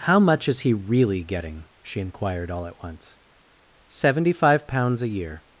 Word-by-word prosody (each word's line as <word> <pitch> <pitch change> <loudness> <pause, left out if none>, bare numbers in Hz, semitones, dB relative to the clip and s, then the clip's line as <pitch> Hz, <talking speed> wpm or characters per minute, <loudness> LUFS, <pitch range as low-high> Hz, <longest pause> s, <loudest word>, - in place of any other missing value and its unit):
'How 180 +4 +6
much 160 -7 +4
is 135 -1 +1
he 130 -4 +2
really 105 -2 +1
getting?' 80 -3 -8 0.2
she - - -8
inquired 95 -2 -6
all 85 -1 -7
at 85 - -15
once. 85 -3 -15 0.7
'Seventy 160 +5 +2
five 150 -3 +4
pounds 125 -2 -1
a - - -1
year. 85 -7 -8
110 Hz, 170 wpm, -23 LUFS, 85-140 Hz, 0.7 s, How